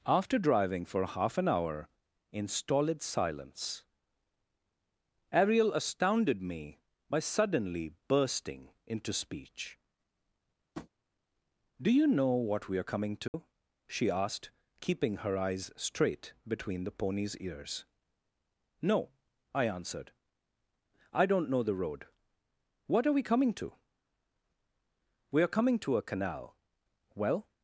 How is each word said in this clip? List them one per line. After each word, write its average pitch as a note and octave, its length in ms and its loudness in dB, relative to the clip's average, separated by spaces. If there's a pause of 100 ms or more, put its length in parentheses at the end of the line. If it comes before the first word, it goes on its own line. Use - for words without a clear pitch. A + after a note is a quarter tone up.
After F#3+ 340 2
driving G2 460 2
for F#2+ 200 0
half F#2+ 320 0
an F#3 100 2
hour E2 400 0 (440)
in G2+ 160 -4
stolid D3 560 0
silence, D2 840 -4 (1500)
Ariel G#3 420 4
astounded F3+ 680 0
me E2 380 -8 (280)
by D3 120 -2
suddenly G#2 720 -2 (140)
bursting B2+ 680 0 (120)
into A2 260 -6
speech. - 680 -10 (2000)
"Do E3 80 2
you C#4+ 160 6
know C3+ 300 4
what G#2+ 320 0
we F#2+ 100 0
are F#2 120 -2
coming G#2 280 -2
to?" - 260 -8 (440)
she - 200 0
asked, F#2+ 440 -2 (280)
keeping B2+ 380 -2
her G2 180 -2
eyes F#2+ 400 -2
straight - 580 -2 (120)
between G2+ 380 -4
the G2 100 -6
pony's G2+ 440 -2
ears. D#2 480 -10 (960)
"No," F#3 300 0 (420)
I C3+ 140 0
answered. F2 460 -6 (1000)
"I F3 140 4
don't D#3+ 240 2
know B2+ 140 2
the G#2 100 2
road. D#2+ 320 -4 (800)
What A3 220 2
are D4 80 2
we C#4 80 2
coming A#3+ 300 2
to?" - 200 -8 (1600)
"We D3+ 100 6
are F3 140 2
coming A#3 240 2
to B2 180 0
a - 80 -2
canal." F#2 500 -4 (600)
"Well?" A#2+ 340 -2 (140)